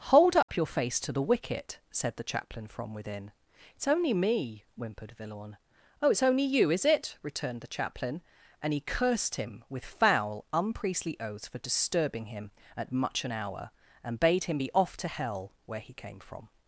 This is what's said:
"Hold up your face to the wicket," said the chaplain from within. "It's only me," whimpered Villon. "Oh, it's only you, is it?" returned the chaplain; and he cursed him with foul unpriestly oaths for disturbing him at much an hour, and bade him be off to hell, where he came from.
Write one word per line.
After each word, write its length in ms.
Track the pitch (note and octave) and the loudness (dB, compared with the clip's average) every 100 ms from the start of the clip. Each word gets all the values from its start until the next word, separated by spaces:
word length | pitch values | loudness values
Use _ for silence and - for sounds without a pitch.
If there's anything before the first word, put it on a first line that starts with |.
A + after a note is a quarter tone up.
"Hold 300 | - C#4 F4 | 10 10 10
up 220 | E4 - - | 6 2 0
your 80 | |
face 340 | D#3 - B2 - | 0 0 0 -2
to 120 | - | -2
the 80 | C3+ | -2
wicket," 580 | C#3+ A#3+ - - - - _ | 2 0 0 -6 -6 -16 _
said 260 | - G3 - | -4 -4 -4
the 60 | |
chaplain 440 | - A2 - A#2 G#2+ | -6 -6 -6 -12 -10
from 280 | - A2+ | -10 -8
within. 340 | G#2+ G#2 G2+ G2+ _ _ _ - | -8 -8 -8 -10 _ _ _ -20
"It's 120 | _ C4+ | _ 0
only 280 | E4 E4+ | 2 2
me," 500 | F#3 F#3+ A#3 B2 G#2+ _ | 2 2 2 -2 -8 _
whimpered 360 | - A#2 A2 A2 | -10 -10 -8 -14
Villon. 460 | - G#2+ G#2 G#2 G#2+ _ _ _ _ | -12 -12 -10 -12 -16 _ _ _ _
"Oh, 80 | D4 | 2
it's 140 | G#3 | 4
only 200 | C4 B3+ | 4 4
you, 280 | C#4 C4+ E3+ | 2 4 4
is 120 | F3+ | 4
it?" 340 | C#4+ D#4 - - | 4 2 0 -8
returned 400 | D3+ - B2+ A#2+ | -8 -6 -6 -6
the 60 | - | -8
chaplain; 560 | - A#2+ - B2+ D#3 _ _ - _ | -6 -6 -4 -4 -6 _ _ -20 _
and 100 | D#3 | -2
he 80 | D3 | -2
cursed 540 | - - B3 A#3+ - | -2 0 0 0 -2
him 280 | - A2 G#2+ - | -4 -6 -8 -10
with 160 | C3+ | -10
foul 600 | - - A3 C#3+ G#2 G#2+ - | -10 2 4 4 0 -6 -2
unpriestly 680 | D#3+ G#3 A3 G3 F3+ E3+ - | 0 0 -2 -2 -2 -4 -6
oaths 280 | A2 G#2 - | -8 -8 -10
for 120 | B2 | -10
disturbing 680 | A#2 - - F3 D3+ A#2 | -4 -2 2 2 2 -2
him 260 | G#2+ A2 G#2 _ - | -8 -10 -10 _ -14
at 160 | - A2 | -8 -2
much 320 | B2+ C3 - | 0 0 -2
an 80 | B2+ | -4
hour, 380 | A2+ G2+ F#2 - _ _ - | -4 -6 -6 -10 _ _ -12
and 160 | A#2+ A#2 | -8 4
bade 260 | E3 F#3 | 4 4
him 120 | - | 0
be 160 | D3+ C3+ | -2 2
off 240 | G3 F3+ - | 2 2 -2
to 100 | E3 | -8
hell, 420 | - B2+ G2+ F#2+ _ - | -4 -4 -4 -8 _ -10
where 140 | A2 | -10
he 120 | - | -10
came 280 | B2 G#2+ G2+ | -14 -14 -14
from. 280 | - F#2+ G#2+ _ | -14 -14 -14 _